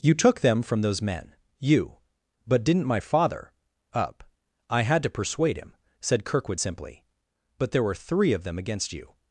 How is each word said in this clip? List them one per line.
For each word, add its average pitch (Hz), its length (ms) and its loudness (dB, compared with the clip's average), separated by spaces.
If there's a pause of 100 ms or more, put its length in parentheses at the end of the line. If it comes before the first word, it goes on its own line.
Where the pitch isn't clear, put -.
"You 156 120 6
took 240 260 4
them 117 220 4
from 110 180 0
those 104 200 0
men? 98 340 -6 (240)
you! 131 380 2 (500)
But 117 160 2
didn't 165 220 2
my 120 160 0
father?" - 500 -2 (420)
up 104 300 -4 (460)
"I 120 140 0
had 147 200 2
to - 60 -2
persuade 120 480 -2
him," - 180 -16 (240)
said 113 260 -2
Kirkwood 104 360 -4
simply. 82 440 -8 (540)
"But 127 140 -2
there 131 120 2
were 101 120 0
three 180 380 0
of 87 100 -2
them 87 160 -6
against 101 340 -6
you!" 69 220 -16 (160)